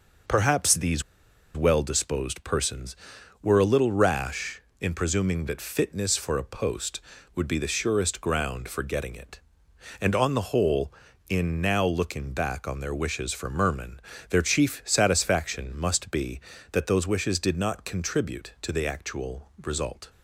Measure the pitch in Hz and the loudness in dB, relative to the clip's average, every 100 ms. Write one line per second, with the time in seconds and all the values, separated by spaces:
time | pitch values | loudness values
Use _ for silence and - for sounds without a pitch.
0 | _ _ - 113 113 147 - 85 87 78 | _ _ 0 4 4 4 2 2 2 0
1 | - _ _ _ _ 76 82 78 73 78 | -4 _ _ _ _ 2 4 4 2 -2
2 | - 69 65 - - 78 - 65 64 - | -2 -4 -4 -8 -4 -2 -2 -6 -12 -14
3 | - - - - 107 101 98 135 127 101 | -20 -20 -20 -6 4 6 6 6 4 4
4 | 101 71 67 - - - _ _ 95 82 | 4 4 -4 -6 -8 -12 _ _ -4 -2
5 | 85 98 95 85 76 - - - - 92 | 0 2 2 0 -2 -6 -4 -2 -2 -2
6 | 98 - - 73 65 - 78 57 - - | -2 -2 0 -2 -2 -4 -4 -2 -8 -10
7 | - - - - 78 82 71 - 117 107 | -16 -20 -10 -4 -2 -2 0 -2 2 2
8 | 87 - 85 80 71 64 65 - 69 73 | 2 -2 0 0 0 -4 -6 -6 -4 -4
9 | 65 58 - - _ _ _ _ - - | -4 -12 -16 -20 _ _ _ _ -20 -2
10 | 98 101 131 131 98 127 87 71 69 - | 0 2 2 2 2 2 4 2 -2 -8
11 | - _ - 92 87 82 95 101 92 82 | -20 _ -2 0 0 0 0 2 2 2
12 | 85 71 69 65 78 65 71 67 71 71 | -2 -4 -6 -2 -2 -2 -6 -6 -6 -2
13 | 82 - 64 - 64 71 98 67 60 62 | -2 -4 -6 -6 -6 0 0 0 -8 -14
14 | - - - 90 85 - 143 - - - | -18 -18 2 2 4 2 2 0 0 4
15 | 104 87 - 87 - - 64 71 87 85 | 6 4 4 2 0 -8 -8 -2 0 0
16 | - 78 64 64 - - - 95 - 95 | -2 -4 -4 -8 -14 -20 -4 -2 2 2
17 | 90 101 - 92 95 85 101 - - 95 | 2 -2 0 0 0 0 -2 -4 -6 -6
18 | 82 156 - 62 - - - 80 73 69 | -2 -2 -2 -8 -14 -10 -4 -2 -2 -4
19 | - 69 64 64 - - 78 73 71 - | -8 -6 -6 -8 -14 -12 -6 -4 -4 -6
20 | - _ | -18 _